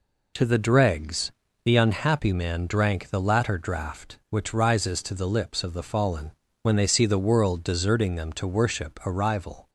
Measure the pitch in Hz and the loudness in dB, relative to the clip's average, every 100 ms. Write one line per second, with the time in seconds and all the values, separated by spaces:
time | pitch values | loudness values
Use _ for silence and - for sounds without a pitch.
0 | _ _ _ - 120 117 107 131 127 78 | _ _ _ -2 2 2 4 4 4 2
1 | 76 80 - _ _ _ - 120 113 98 | -6 -8 -8 _ _ _ 2 4 4 2
2 | 151 151 110 90 87 85 87 104 104 92 | 0 0 0 0 -2 -4 -2 2 2 0
3 | - 98 95 113 120 92 90 82 76 - | -4 -2 2 2 0 -4 -4 -6 -6 -12
4 | - - _ 107 - 113 113 113 95 87 | -18 -20 _ -4 -2 0 2 2 0 -6
5 | - 95 92 110 90 - 92 85 - 107 | -6 -4 -2 -2 -2 -6 -6 -8 -4 -2
6 | 101 80 78 _ _ _ 113 104 101 - | 0 -2 -8 _ _ _ 2 2 2 2
7 | 113 98 98 117 101 87 87 87 95 113 | 2 2 2 4 2 0 -2 -2 2 2
8 | 101 85 80 - 95 95 117 - 78 - | 0 -2 -6 -6 -4 0 0 -2 -10 -8
9 | 101 90 107 107 87 - _ | -4 0 0 -2 -6 -16 _